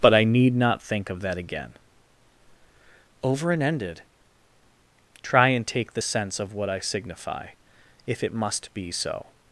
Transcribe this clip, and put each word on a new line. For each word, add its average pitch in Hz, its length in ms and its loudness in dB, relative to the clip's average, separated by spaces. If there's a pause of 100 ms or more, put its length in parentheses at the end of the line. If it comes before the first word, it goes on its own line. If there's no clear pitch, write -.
but 110 120 8
I 110 100 8
need 123 320 6
not 120 280 2
think 104 260 -4
of 92 120 -6
that 92 160 -4
again 82 320 -8 (1500)
Over 139 280 0
and 160 120 0
ended! 131 380 -4 (1200)
Try 131 280 4
and 123 160 0
take - 280 -4
the 113 80 -4
sense 104 420 -4
Of 104 140 -8
what 101 160 -4
I 95 100 -4
signify, - 680 -8 (580)
if 120 160 -4
it 98 120 -4
must 107 420 -6
be 90 160 -8
so. - 340 -6 (260)